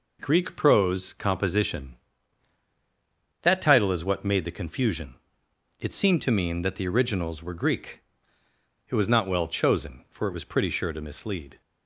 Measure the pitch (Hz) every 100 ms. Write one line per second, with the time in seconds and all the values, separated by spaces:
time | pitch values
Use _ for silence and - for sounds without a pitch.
0 | _ _ - 165 175 - 147 117 92 92
1 | - - 101 95 95 95 101 78 69 -
2 | _ _ _ _ _ _ _ _ _ _
3 | _ _ _ _ 170 185 156 135 101 90
4 | 87 98 98 101 82 - 85 - 123 76
5 | 67 - _ _ _ _ _ _ - -
6 | 196 170 135 107 87 85 90 - 92 104
7 | 117 98 85 80 85 85 147 127 - -
8 | _ _ _ _ _ _ _ _ _ 117
9 | 101 117 95 90 80 - 147 95 71 67
10 | _ - 104 87 - 139 95 - 87 78
11 | 76 73 110 95 69 - _ _